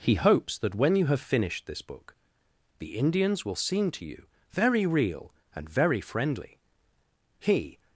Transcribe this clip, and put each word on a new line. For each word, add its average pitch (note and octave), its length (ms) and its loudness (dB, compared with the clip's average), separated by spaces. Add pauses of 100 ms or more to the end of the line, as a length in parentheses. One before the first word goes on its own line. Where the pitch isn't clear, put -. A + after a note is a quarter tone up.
He A2+ 140 2
hopes - 420 2
that G2 160 -2
when C#3 220 4
you F#3+ 100 4
have C#3 160 0
finished - 460 -2
this D2+ 160 -10
book, - 320 -16 (640)
the D#2+ 180 -10
Indians F#3+ 480 0
will F#2+ 100 -2
seem G3 360 -2
to - 140 -12
you C#2+ 180 -12 (280)
very A3 360 2
real G#2 440 0 (240)
and D#2+ 140 -10
very B2+ 320 2
friendly. A#2+ 560 -4 (800)
He B2 420 0 (140)